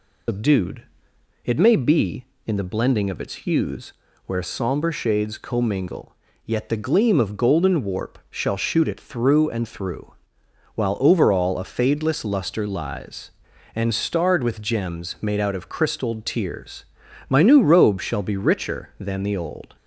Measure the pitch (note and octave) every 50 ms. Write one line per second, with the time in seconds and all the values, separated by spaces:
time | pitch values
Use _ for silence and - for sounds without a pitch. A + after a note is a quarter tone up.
0 | _ _ _ _ _ - G2+ G2 A2 C#3+ D3+ A#2 F2+ F2+ F#2+ - - _ _ _
1 | _ _ _ _ _ _ _ _ _ - A#2+ B2 F#3 A#3 A#3 D#3 B2 B2+ E3 E3
2 | A2 F2+ F2 - - _ _ _ _ - G#2 G2+ F#2+ F2+ G#2+ G#2+ A#2 C3 B2+ G#2+
3 | G2+ G2 F2+ - C#2+ - - - - F3 E3+ C#3 G2+ D2 C#2 - - - _ _
4 | _ _ _ _ _ - F#2+ F2+ F2+ - - - A#2 A#2 C3+ D3 D#3 E3 D#3 -
5 | - A#2 G#2 G#2+ G#2+ G#2+ G#2+ - - - B2 A#2+ B2 A2+ G2+ F#2+ F#2 F2 - G1+
6 | - _ _ _ _ _ _ _ _ - A2+ G#2+ - - A2+ A2 G2+ B2+ D3 F#3+
7 | A#3+ A#3+ G3+ C#3+ A2 G2 G#2 G2 A#2+ A#2+ D3 E3+ F3+ F#3+ F#3 D3+ G#2+ G2 F#2 F2+
8 | - - _ - _ _ - - - A#2+ G2+ F#2+ - - - E3 D#3 - - -
9 | - - - A#2+ A#2+ C3+ D3 D3+ D#3 - - A2+ A#2 - - - G2 F#2 E2+ -
10 | - - - _ _ _ _ _ _ _ _ _ _ _ _ - G#2+ F#2+ G2+ -
11 | - D3+ F#3+ E3+ D3 A2 G2 F#2 F2+ F#2 F#2 D2+ G2 - - - B2 C3 D3 D3+
12 | D#3 D#3 D3+ - - G#2+ G2 F#2+ F#2 - - A2+ G#2 G#2 G2 F2 D2+ C#2 C#2 A#1+
13 | G1+ - - - - - _ _ _ _ _ - - - - A2+ A2+ A#2 G#2+ -
14 | - - - E3 F3 F#3 F#3 D#3+ B2+ A#2 G#2+ - G#2 - A2+ G#2+ F#2+ F2 E2+ E2
15 | E2+ - - - - G#2 G#2 G2+ G#2 G2+ G2 F#2 F2 _ - - D#3+ C#3+ - -
16 | - A#2 A2+ A2 G#2+ - - B2 G2+ F2 D2 - - - - - - _ _ _
17 | - - - - - - C3 C3+ E3 A3+ D4 C#4+ G3+ D3 E3 F#3 D3+ A2 G2 F#2
18 | - - A#2 G#2 F#2+ G#2 G2+ G2 G2 C#3 G3 - - - D#2+ - - - _ _
19 | F#2 G2 F#2+ G2 G2 G2+ G2+ F#2 E2+ D2+ G1+ G1+ G1+ _ - _ _